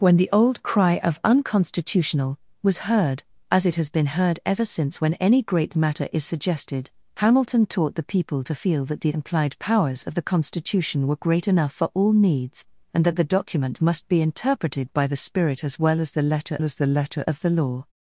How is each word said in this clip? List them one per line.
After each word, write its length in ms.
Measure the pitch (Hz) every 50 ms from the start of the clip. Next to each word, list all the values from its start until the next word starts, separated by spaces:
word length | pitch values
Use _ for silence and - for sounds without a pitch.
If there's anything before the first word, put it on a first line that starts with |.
When 160 | 202 180 175
the 120 | 170 180 - -
old 300 | 208 226 254 254 - -
cry 360 | - - 214 190 175 175 - -
of 160 | 175 156 - -
"unconstitutional!" 1160 | 214 240 277 269 - - 202 180 - - 175 160 - - 190 160 - - 139 135 131 143 _ - - - _ -
was 260 | 196 185 - - 190
heard, 320 | 233 220 180 139 131 135 _ _ - - - _
as 160 | - 185 180
it 80 | 180 160
has 140 | 170 160 147
been 180 | - 160 151
heard 320 | 139 143 175 185 180 165 - _
ever 180 | 190 196 202 233
since 340 | - - - 147 139 - -
when 140 | 156 156 165 -
any 240 | 180 202 240 262 226
great 320 | - 185 170 156 - -
matter 340 | 156 160 151 151 - 147 -
is 140 | - 160 -
suggested, 640 | - 165 151 - 185 165 151 - - 139 131 131 - _ - _ _ _
Hamilton 500 | - 208 220 240 262 254 - - 233 220
taught 260 | - - 190 160 147 -
the 160 | - 151 -
people 340 | - 190 165 - 143 135 127
to 100 | - 151
feel 320 | - - 190 165 143 135
that 160 | 135 151 -
the 120 | - 156 147
implied 460 | 156 - - 170 160 151 143 - _
powers 460 | - 196 226 220 165 135 131 131 -
of 100 | - 156
the 140 | 170 - -
Constitution 800 | 190 165 151 - - 170 - - - 190 165 - - 143 135 135
were 160 | 147 - -
great 240 | 165 165 175 - 208
enough 240 | 185 175 151 143 -
for 180 | - 170 - _
all 180 | 185 196 214 214
needs, 520 | 214 208 185 151 131 127 131 - - - - - - - _ -
and 100 | 170 160
that 140 | 175 165
the 180 | 175 165 147 180
document 460 | 196 - - - 147 135 131 117 -
must 260 | 165 165 170 - -
be 140 | _ 185 165
interpreted 680 | 160 160 - - - 254 277 - - 147 - 143 131 131 _
by 120 | 151 143
the 120 | 139 143
spirit 480 | - - - _ 185 175 151 135 - -
as 160 | 143 - -
well 180 | 160 160 160 160
as 120 | 165 151 -
the 100 | 156 147
letter 340 | 147 151 151 - - 156 -
as 120 | 156 151 -
the 100 | - 147
letter 360 | 139 139 147 143 - - 151 -
of 160 | - 147 -
the 80 | - 175
law. 340 | 170 165 147 127 123 127 143 _ _ _ _